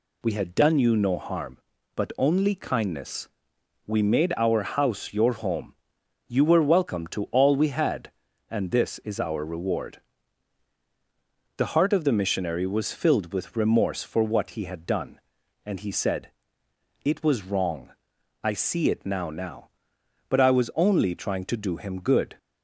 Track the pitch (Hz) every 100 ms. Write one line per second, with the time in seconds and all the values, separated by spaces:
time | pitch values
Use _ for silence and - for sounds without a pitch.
0 | _ _ 117 104 90 92 147 156 120 110
1 | 98 87 - 80 67 65 _ _ _ -
2 | 104 - 139 185 202 190 - 123 104 76
3 | 65 - - _ _ _ _ _ - 110
4 | 104 120 170 - 117 113 98 - 143 101
5 | - 104 117 117 101 82 64 _ _ _
6 | _ _ _ 120 151 170 143 175 175 85
7 | 85 - - 131 139 139 151 135 139 76
8 | - _ _ _ _ 110 92 120 98 -
9 | 107 98 85 78 78 82 95 82 62 -
10 | _ _ _ _ _ _ _ _ _ _
11 | _ _ _ _ _ - 113 156 190 196
12 | 147 110 95 - 90 85 92 104 107 -
13 | 170 127 85 95 - 113 110 117 92 71
14 | - 113 110 107 - - 87 85 85 101
15 | 65 - _ _ _ _ 104 95 101 -
16 | 107 80 - _ _ _ _ _ _ _
17 | 143 151 156 123 92 98 90 76 64 -
18 | _ _ _ _ 110 107 - 170 143 87
19 | 98 95 85 80 92 - - _ _ _
20 | _ _ _ 135 131 127 120 - 196 190
21 | 98 87 - 95 92 117 101 82 98 95
22 | 92 127 76 - _ _